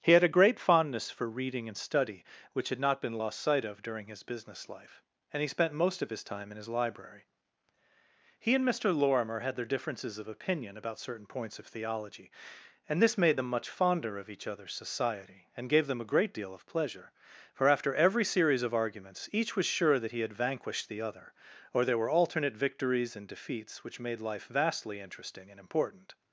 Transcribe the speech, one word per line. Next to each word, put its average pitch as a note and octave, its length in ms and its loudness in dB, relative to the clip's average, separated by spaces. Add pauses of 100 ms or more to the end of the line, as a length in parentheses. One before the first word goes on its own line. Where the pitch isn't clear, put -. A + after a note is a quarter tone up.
He E3 100 8
had F3 100 10
a F3 140 4
great G3 220 8
fondness D#3+ 520 4
for A#2 180 -4
reading B2 380 -4
and G#2+ 100 -10
study, G#2+ 460 0 (300)
which B2+ 160 -2
had B2+ 100 -2
not C#3 220 2
been A2+ 180 -4
lost A2 240 -4
sight C#3+ 240 2
of G#2 180 -10
during A2 240 -8
his G#2+ 160 -14
business A2 460 -10
life, - 340 -16 (300)
and D3 80 -4
he D3 80 -2
spent D#3+ 240 0
most E3+ 280 0
of - 100 -2
his A2 120 -6
time G#2 300 -10
in G#2 40 -12
his G#2+ 120 -12
library. A#2 540 -4 (1160)
He A#3 160 2
and C4 100 2
Mister A3+ 280 0
Lorimer B2+ 480 2
had B2+ 160 -4
their A#2+ 80 -4
differences A#2+ 520 -4
of G#2 120 -8
opinion A2 480 -4
about A2 240 -8
certain A2 260 -10
points A#2 320 -8
of G#2 80 -16
theology, A2 640 -6 (580)
and E3 140 4
this A3+ 140 4
made E3 220 6
them B2+ 120 0
much B2 220 -2
fonder D3+ 480 2
of G2 100 -10
each G#2 180 -12
other's G2+ 280 -8
society, - 840 -4
and B2 140 -8
gave D3+ 160 6
them B2+ 160 -2
a A2 100 -6
great F3+ 220 2
deal F#2+ 200 -6
of F#2 120 -18
pleasure; B2+ 460 -6 (420)
for C3+ 120 2
after C#3 280 4
every F#3+ 320 4
series D3+ 360 4
of A#2 120 0
arguments, G2+ 580 -4
each A3 240 -2
was F#3 80 2
sure D3+ 340 4
that A2+ 140 -2
he A#2+ 80 -4
had G#2+ 140 -2
vanquished A#2+ 560 -4
the G#2+ 140 -6
other, G#2 320 -8 (380)
or B2 140 2
there A#2+ 140 2
were A2+ 100 0
alternate D3+ 460 2
victories B2+ 600 0
and G#2 120 -10
defeats - 560 -10
which - 160 -12
made A#2+ 200 -4
life A2 280 -6
vastly A#2+ 520 -2
interesting F#2+ 520 -14
and G2 80 -20
important. G2+ 560 -4 (160)